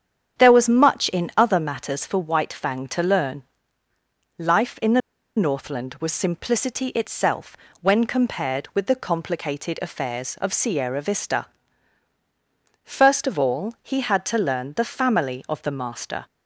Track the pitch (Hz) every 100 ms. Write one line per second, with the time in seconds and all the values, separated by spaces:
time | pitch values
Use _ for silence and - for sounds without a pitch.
0 | _ _ _ - 247 240 233 240 262 -
1 | - 180 175 - 233 180 151 135 - 139
2 | - 190 160 160 - - 147 131 131 -
3 | 175 196 135 139 _ _ _ _ _ _
4 | _ _ _ - 165 175 247 - 220 240
5 | _ _ _ - 165 139 - 135 127 -
6 | 165 - 180 170 - 240 262 - 262 -
7 | - - 180 131 - - - _ 180 214
8 | 226 254 247 - 143 131 - 196 190 175
9 | - 165 - 175 151 143 - 160 156 -
10 | 131 120 127 - 196 - 247 156 127 135
11 | 147 202 - 123 - _ _ _ _ _
12 | _ _ _ _ _ _ _ _ - -
13 | 269 269 - 156 131 131 208 - - 269
14 | 247 196 - 226 156 127 131 151 233 -
15 | 254 202 135 127 - 156 151 139 123 117
16 | - - - _